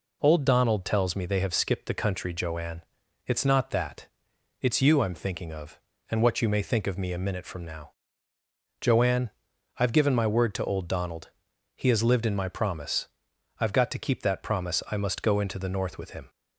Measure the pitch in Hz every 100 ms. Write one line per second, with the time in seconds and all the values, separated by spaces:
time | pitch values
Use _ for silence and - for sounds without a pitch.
0 | _ _ 143 165 135 127 120 107 - 104
1 | 92 95 90 95 92 - - 123 - 98
2 | 107 92 90 85 87 85 85 82 _ _
3 | _ _ - 123 139 135 - 95 76 -
4 | - _ _ _ _ _ 123 - 135 156
5 | 98 87 98 90 85 78 76 - _ _
6 | _ 113 117 - 110 104 101 113 101 92
7 | 92 90 98 92 - 90 82 78 73 _
8 | _ _ _ _ _ _ _ _ - 117
9 | 123 123 123 _ _ _ _ - 123 117
10 | 143 123 110 110 117 - 107 98 87 92
11 | 87 85 - _ _ _ _ _ 127 110
12 | 117 123 110 101 95 - 104 82 73 -
13 | - _ _ _ _ _ 113 127 123 -
14 | - 127 101 95 - 101 90 - - 107
15 | 98 - 110 104 101 95 92 95 92 -
16 | 80 80 67 _ _